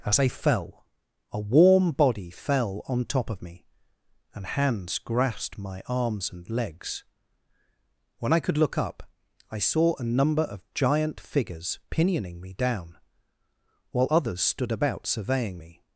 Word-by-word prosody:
As 105 - +5
I 135 -2 +4
fell, - - -1 0.4
a - - -4
warm 175 - +7
body 120 - +2
fell 110 -1 -1
on 125 -1 -1
top 130 -2 -1
of 105 -5 -6
me, 85 0 -14 0.7
and 100 -2 -9
hands 120 -11 0
grasped 120 -2 -2
my 95 -1 -8
arms 120 -6 -1
and 85 -1 -14
legs. 115 -8 -4 1.1
When 115 +7 +1
I 165 - +5
could 150 - -2
look 155 -2 +2
up, - - -4 0.5
I 110 - -5
saw 160 - +4
a 120 -6 -4
number 150 +4 +3
of 100 - -6
giant 150 +3 +1
figures 90 - -3
pinioning 135 - 0
me 95 +1 -12
down, 95 -7 -3 0.9
while 125 +1 +2
others 135 - +1
stood 120 +7 +1
about 140 +4 -1
surveying 110 -4 -1
me. 85 0 -18
120 Hz, 145 wpm, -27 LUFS, 95-140 Hz, 1.1 s, warm